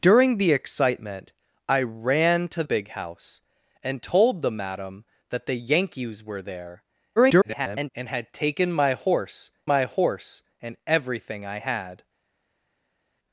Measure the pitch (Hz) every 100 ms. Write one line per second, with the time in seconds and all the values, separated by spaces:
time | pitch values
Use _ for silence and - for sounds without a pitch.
0 | 180 233 262 220 190 139 - - 131 123
1 | 107 98 - _ _ _ - 135 123 113
2 | 117 147 165 175 175 170 147 113 101 104
3 | 87 85 - - _ _ _ _ 131 135
4 | - 185 233 190 135 110 98 95 95 98
5 | _ _ _ 123 - 127 117 156 190 -
6 | 120 107 107 101 95 90 87 90 _ _
7 | _ 220 262 175 208 - 131 104 143 -
8 | 123 127 120 - 151 143 180 165 139 127
9 | 190 151 98 - - _ - 143 127 -
10 | 170 98 - - _ _ 117 110 - 160
11 | 127 120 - 104 101 104 120 113 92 92
12 | _ _ _ _ _ _ _ _ _ _
13 | _ _ _